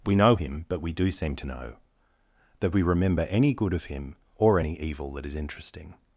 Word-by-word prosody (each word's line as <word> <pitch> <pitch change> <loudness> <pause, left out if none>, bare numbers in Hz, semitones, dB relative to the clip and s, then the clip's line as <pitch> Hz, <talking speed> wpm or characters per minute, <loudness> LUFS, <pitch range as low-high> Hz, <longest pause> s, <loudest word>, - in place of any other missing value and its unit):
We 100 -1 +3
know 110 +4 +8
him, 75 - -3
but 90 - -3
we 85 -1 -5
do 90 +3 +1
seem 80 -6 -2
to - - -9
know 65 -2 -10 0.8
That - - 0
we 100 -2 +3
remember 90 0 +2
any 125 - +3
good 105 -5 -1
of 85 -2 -3
him, 70 +2 -10 0.2
Or 110 -4 +5
any 80 -1 -2
evil 75 -3 -7
that 70 0 -9
is 70 +1 -9
interesting. 75 -1 -9
85 Hz, 215 wpm, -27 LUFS, 75-95 Hz, 0.8 s, know